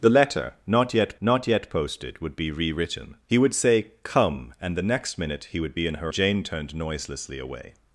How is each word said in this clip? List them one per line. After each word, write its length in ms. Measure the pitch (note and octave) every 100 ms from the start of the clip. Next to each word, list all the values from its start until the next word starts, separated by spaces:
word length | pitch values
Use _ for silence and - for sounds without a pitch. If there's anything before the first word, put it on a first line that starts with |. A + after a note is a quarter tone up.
The 80 | A2+
letter, 460 | B2+ C#3 - B1 -
not 300 | - A2+ B2
yet 240 | A2+ G2+ -
not 300 | G#2 B2+ A#2+
yet 240 | G#2+ -
posted, 500 | F2 D2 - C2 -
would 140 | D#2+
be 160 | C#2+ D#2+
rewritten. 640 | D2+ E2 D#2 E2+ - - -
He 140 | _ A#2+
would 160 | C3+
say 380 | - B2+ A2+ - _
"COME" 500 | - C#3 G2 C#2 B1 -
and 160 | F2+ F2
the 60 |
next 340 | F#2+ B2 - -
minute 280 | D#2 D2
he 140 | - E2+
would 160 | D#2
be 140 | E2+ E2
in 80 |
her 180 | D2 D#2+
Jane 360 | F2 G2 G2+
turned 300 | E2+ E2 D2
noiselessly 640 | D#2 D#2+ D2+ - C#2 - C2+
away. 380 | C2 B1 - _ _